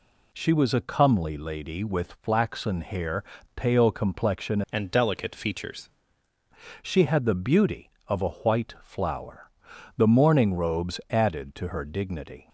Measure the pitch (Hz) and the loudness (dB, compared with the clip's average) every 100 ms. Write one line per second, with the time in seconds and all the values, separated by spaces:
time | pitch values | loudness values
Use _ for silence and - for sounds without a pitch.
0 | _ _ _ - - 160 127 123 - - | _ _ _ -4 0 2 2 0 -2 2
1 | 143 107 78 76 78 78 76 82 107 90 | 4 4 0 -6 -6 -8 -6 -6 -4 -4
2 | 87 - - 110 117 - 110 90 78 92 | -4 -8 -2 0 -2 -4 -4 -4 -6 -6
3 | 82 90 - - _ - 123 123 117 - | -4 -6 -8 -20 _ -6 0 4 4 2
4 | 101 87 110 92 - 104 98 110 95 123 | -4 0 -2 -2 -4 -4 -2 -4 0 0
5 | 117 95 - - 107 - - - - _ | 0 -2 -8 -6 -6 -6 -10 -12 -18 _
6 | _ _ _ _ _ _ - - - 190 | _ _ _ _ _ _ -20 -18 -2 2
7 | 156 151 117 92 95 180 208 - - _ | 4 2 2 0 4 4 4 -2 -12 _
8 | - 98 92 - 110 113 113 - _ - | -6 -2 -2 -2 0 0 -2 -14 _ -6
9 | 87 131 127 - - _ - - - - | -4 -4 -10 -18 -20 _ -20 -20 -16 2
10 | 110 120 156 151 107 90 85 82 87 - | 4 6 6 6 4 2 0 0 -4 -8
11 | - 113 107 78 69 - 87 82 73 98 | -2 0 0 -2 -12 -8 -8 -6 -6 -6
12 | 98 82 73 64 _ | -4 -6 -10 -16 _